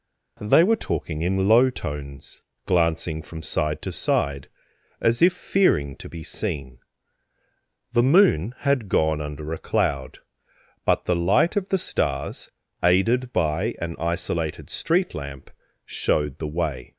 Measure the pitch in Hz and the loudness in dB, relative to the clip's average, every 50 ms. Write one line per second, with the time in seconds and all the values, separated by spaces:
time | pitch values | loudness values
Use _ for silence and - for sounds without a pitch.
0 | _ _ _ _ _ _ _ - 104 104 127 156 170 202 226 220 - - 90 73 | _ _ _ _ _ _ _ -10 0 4 4 4 6 4 2 0 0 -2 -2 -2
1 | - - 80 78 82 92 95 95 95 101 110 120 110 98 - - - 78 71 73 | 0 -4 -4 -2 0 0 2 2 4 4 4 4 4 2 -2 -4 -4 -4 -4 -4
2 | 71 69 69 67 - - - - _ _ _ _ _ - 92 87 82 82 82 - | -6 -8 -10 -10 -12 -12 -14 -14 _ _ _ _ _ 0 2 4 4 2 2 -2
3 | - 87 78 78 78 - 82 80 80 - - 85 78 78 78 - - 95 85 - | -4 -4 -4 -4 -6 -6 -8 -6 -4 -2 0 0 0 0 -2 -4 -4 -4 -2 -2
4 | - - 139 123 82 71 71 69 67 _ _ _ _ _ _ _ _ _ _ _ | 0 2 2 2 0 -2 -4 -8 -12 _ _ _ _ _ _ _ _ _ _ _
5 | - - - - 165 185 - - - - - 196 196 165 101 76 71 69 67 - | 0 0 4 4 2 2 2 -2 -18 -2 0 4 4 4 4 2 -2 -6 -10 -10
6 | - 73 82 82 76 - - - - 101 82 71 67 65 64 - _ _ _ _ | -12 -10 -8 -8 -6 -6 -4 -2 -2 -2 -2 -4 -8 -12 -16 -20 _ _ _ _
7 | _ _ _ _ _ _ _ _ _ _ _ _ _ _ _ _ _ _ - 120 | _ _ _ _ _ _ _ _ _ _ _ _ _ _ _ _ _ _ 2 2
8 | 123 131 151 190 208 147 85 78 85 120 123 - - 139 139 127 110 92 98 87 | 4 6 6 6 6 6 2 0 -4 -6 -8 -4 0 0 0 0 0 0 2 2
9 | 78 78 78 76 76 73 73 73 76 76 82 - - - - 110 95 82 71 67 | 2 2 0 -2 -2 -4 -4 -6 -6 -6 -6 -8 -6 -2 0 2 2 2 0 -4
10 | 67 67 - - _ _ _ _ _ _ _ _ _ _ _ _ _ - 90 - | -8 -12 -14 -20 _ _ _ _ _ _ _ _ _ _ _ _ _ 0 0 0
11 | _ - 87 85 85 92 101 120 160 170 - 208 185 - - 185 - - - - | _ -2 0 0 2 2 2 2 2 2 0 -4 -2 -2 -2 -2 -2 -2 0 0
12 | 82 71 69 69 71 95 123 - - - _ _ _ _ _ _ - 87 90 92 | 0 0 0 -4 -6 -6 -6 -8 -10 -10 _ _ _ _ _ _ 2 2 2 4
13 | 92 110 123 127 123 120 _ 90 82 76 76 80 98 120 - - - 85 82 - | 2 2 0 -2 -2 -2 _ 0 0 0 0 -2 -4 -4 -4 -4 -6 -6 -4 -4
14 | 80 85 85 - - - 87 85 80 78 - - 73 - - - - - 160 180 | -2 -2 -2 -2 -2 -2 -2 -2 -2 -2 -6 -8 -8 -6 -6 -6 -2 0 0 0
15 | 180 - - 78 69 69 69 67 - - - _ _ _ _ _ _ - - - | 0 -2 -6 -6 -6 -6 -10 -12 -14 -20 -20 _ _ _ _ _ _ -12 -10 -6
16 | - - 87 78 76 76 71 _ 78 76 76 85 82 76 67 64 62 - _ | 0 2 2 2 2 -2 -4 _ -6 -4 -2 -2 -2 -2 -2 -6 -12 -14 _